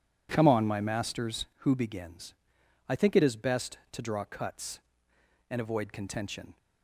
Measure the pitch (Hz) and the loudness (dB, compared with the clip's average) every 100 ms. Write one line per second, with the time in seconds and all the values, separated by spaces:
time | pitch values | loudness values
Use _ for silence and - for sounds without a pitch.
0 | _ _ - - 156 117 107 104 104 113 | _ _ -2 6 8 6 2 0 -2 -2
1 | 117 - 117 110 - _ 143 127 117 104 | -4 -4 -6 -6 -12 _ 0 0 -2 -6
2 | 85 87 - _ _ _ _ _ - 131 | -12 -14 -18 _ _ _ _ _ -6 0
3 | 208 196 147 110 127 127 - - _ - | 4 6 6 2 -2 -2 -4 -14 _ -10
4 | 117 104 98 - 104 - - - _ _ | -6 -6 -8 -8 -8 -8 -14 -14 _ _
5 | _ _ _ _ _ 123 110 113 104 - | _ _ _ _ _ -6 -2 -4 -4 -8
6 | 98 117 101 - - - _ _ | -8 -8 -8 -10 -14 -20 _ _